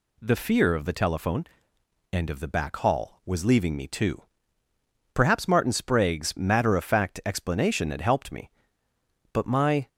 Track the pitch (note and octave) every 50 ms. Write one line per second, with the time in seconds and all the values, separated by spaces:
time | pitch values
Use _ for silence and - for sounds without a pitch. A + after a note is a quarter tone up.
0 | _ _ _ _ A2+ A2 A#2 - - - A3+ B3 E3+ F2 E2+ D#2 D2 F2 E2+ -
1 | A2 F2 E2 D#2+ - E2+ E2+ C3+ F3 - _ _ _ _ _ _ _ _ _ _
2 | _ _ - F2+ E2 D#2 D2+ C#2 D#2+ C#2+ - E2+ D2 C#2 - - - A2 E2 B1+
3 | G#1+ - _ _ _ - F#2 E2 F2 A2+ B2+ A#2 F2 E2 D2+ C#2 C2+ C#2 - -
4 | A2+ F#2 - - _ _ _ _ _ _ _ _ _ _ _ _ _ _ _ _
5 | _ _ _ - B2 D3+ A3 - - F#3+ F3+ F3 - B2 A2+ - - - B2+ A#2
6 | G2+ F2 E2+ D#2 D2+ - - - F#2 F#2+ G#2 A#2 A#2 A2+ G2+ F2 - - A2+ G#2+
7 | G2 F2+ _ - - - G2 - _ F#2 E2+ F#2 C#3+ G#3+ A3+ - - D2+ C#2+ C#2+
8 | D#2 A2+ C3 C3+ - - - A1 - _ _ _ _ _ _ _ _ _ _ _
9 | _ _ _ _ _ _ _ A2+ - - B2 C3+ C#3+ D3 D3+ D3 B2+ _ _